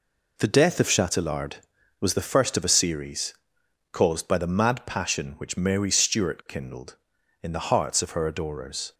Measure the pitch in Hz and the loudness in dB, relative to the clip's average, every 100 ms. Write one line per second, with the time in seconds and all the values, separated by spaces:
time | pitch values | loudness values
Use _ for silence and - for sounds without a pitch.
0 | _ _ _ _ 107 139 175 170 127 - | _ _ _ _ 4 6 6 4 2 2
1 | 90 - 80 73 71 - _ _ _ _ | 2 0 -2 -4 -6 -10 _ _ _ _
2 | 95 98 - 139 127 - 90 - 87 76 | -2 0 2 2 2 -2 2 2 2 -4
3 | 71 71 - - _ _ _ _ _ - | -6 -8 -8 -10 _ _ _ _ _ 2
4 | 90 80 - 92 87 92 113 127 - 101 | 2 2 0 0 2 2 2 0 -6 -6
5 | 90 - 71 71 - - 92 98 101 - | -2 -4 -6 -10 -8 -2 0 0 0 2
6 | - 113 87 - - 78 65 64 - - | 2 2 0 -2 -10 -10 -10 -12 -14 -20
7 | _ _ _ _ - 80 - 120 69 - | _ _ _ _ -6 -6 0 0 2 -4
8 | - 85 80 78 78 73 65 - - | -4 -2 -2 -2 -6 -8 -10 -10 -10